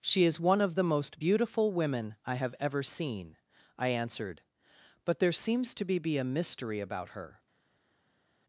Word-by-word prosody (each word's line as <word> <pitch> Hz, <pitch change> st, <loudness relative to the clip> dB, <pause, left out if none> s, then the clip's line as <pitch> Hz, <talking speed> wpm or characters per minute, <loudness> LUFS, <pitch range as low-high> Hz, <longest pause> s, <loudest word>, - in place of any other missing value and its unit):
"She 185 Hz, -, +6 dB
is 165 Hz, -1 st, +4 dB
one 185 Hz, +4 st, +5 dB
of 200 Hz, -4 st, +2 dB
the 190 Hz, -, +3 dB
most 150 Hz, -5 st, 0 dB
beautiful 215 Hz, +4 st, +3 dB
women 125 Hz, -11 st, -1 dB
I 130 Hz, -, -1 dB
have 130 Hz, -1 st, -3 dB
ever 145 Hz, -1 st, 0 dB
seen," 110 Hz, -, -6 dB, 0.4 s
I 125 Hz, +1 st, +1 dB
answered, 115 Hz, -7 st, -3 dB, 0.6 s
"but 170 Hz, -, +1 dB
there 180 Hz, -2 st, +5 dB
seems 235 Hz, +7 st, 0 dB
to 205 Hz, -, -4 dB
be 190 Hz, -1 st, +2 dB
be 160 Hz, -4 st, 0 dB
a 130 Hz, -, 0 dB
mystery 130 Hz, -6 st, -3 dB
about 100 Hz, -, -7 dB
her." -, -, -12 dB
150 Hz, 170 wpm, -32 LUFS, 125-180 Hz, 0.6 s, She